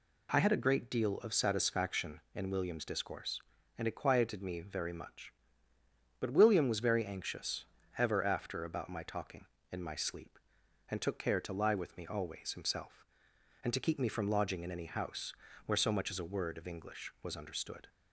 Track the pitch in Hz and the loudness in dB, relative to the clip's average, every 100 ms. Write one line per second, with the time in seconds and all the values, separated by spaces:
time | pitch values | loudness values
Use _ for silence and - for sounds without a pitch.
0 | _ _ - 139 196 135 127 135 123 120 | _ _ 0 2 4 4 4 2 2 2
1 | 107 98 110 - 107 98 - 92 92 - | 2 0 -2 0 2 2 0 0 0 -2
2 | 80 76 _ 98 98 95 92 80 - 82 | -4 -10 _ -6 -2 0 -2 -4 -6 -6
3 | - 80 - - - _ _ - 113 - | -6 -8 -6 -8 -12 _ _ -4 -4 0
4 | 139 127 117 95 95 85 87 95 85 85 | 2 4 2 -2 -4 -6 -4 -4 -2 -4
5 | - - - _ _ _ _ _ _ _ | -8 -12 -18 _ _ _ _ _ _ _
6 | _ _ 123 139 220 190 135 107 117 117 | _ _ 2 8 10 10 6 4 4 4
7 | 104 95 - - - - - _ _ - | 2 -4 -6 -6 -6 -8 -10 _ _ 0
8 | 120 104 98 87 - 90 85 85 85 85 | 2 4 2 0 -2 -6 -4 -4 -4 -6
9 | 82 87 - 85 - _ _ 90 85 78 | -6 -8 -8 -14 -18 _ _ -6 -6 -4
10 | - 82 76 - _ _ _ _ - 107 | -6 -6 -14 -20 _ _ _ _ -6 -2
11 | - - - 98 - 98 107 101 87 - | -2 0 0 0 0 0 2 2 -2 -8
12 | 85 104 87 80 - - 87 90 - - | -6 -4 -4 -6 -10 -6 -4 -4 -8 -18
13 | _ _ _ _ _ _ 123 123 160 156 | _ _ _ _ _ _ -2 0 0 2
14 | 120 - 101 104 98 90 87 87 82 110 | 0 2 2 4 2 0 -4 -4 -4 -4
15 | 95 - - - - - - 107 120 104 | -4 -6 -10 -12 -20 -14 0 2 4 2
16 | - 92 87 98 85 80 85 85 85 - | 0 -4 -4 -2 -2 -4 -6 -8 -10 -12
17 | - _ 90 82 76 - - 95 - _ | -14 _ -8 -8 -8 -8 -6 -10 -12 _
18 | _ | _